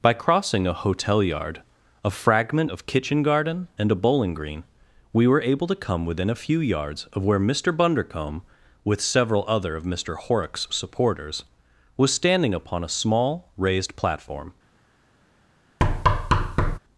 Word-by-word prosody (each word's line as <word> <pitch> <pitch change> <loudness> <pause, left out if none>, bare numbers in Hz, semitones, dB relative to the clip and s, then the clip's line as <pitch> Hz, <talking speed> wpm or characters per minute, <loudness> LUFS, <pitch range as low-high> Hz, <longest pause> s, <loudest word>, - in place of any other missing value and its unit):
By 120 -1 +6
crossing 170 - +2
a 90 - +1
hotel 100 +3 +1
yard, 85 -5 -3 0.4
a - - +1
fragment 120 +8 +2
of - - -11
kitchen 135 +2 +1
garden 155 +4 +1
and 105 +1 +1
a 110 - +3
bowling 115 -2 +2
green, 75 0 -9 0.5
we 115 +2 +5
were 135 +4 +6
able 135 +6 0
to 195 - 0
come 90 - -4
within 90 +4 -2
a 115 0 -3
few 155 +7 0
yards 75 - -3
of 100 -1 -4
where 100 -1 +4
Mister 140 - +1
Bundercombe, 90 - 0 0.4
with 105 0 0
several 110 -2 +3
other 105 -7 -1
of 80 +2 -9
Mister 90 -1 -4
Horrocks' - - -2
supporters, 75 0 -2 0.5
was 135 +1 +4
standing 175 - +3
upon 85 0 -5
a 85 - -3
small 125 +10 0
raised 95 0 -1
platform. - - -5
110 Hz, 145 wpm, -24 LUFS, 90-145 Hz, 0.5 s, By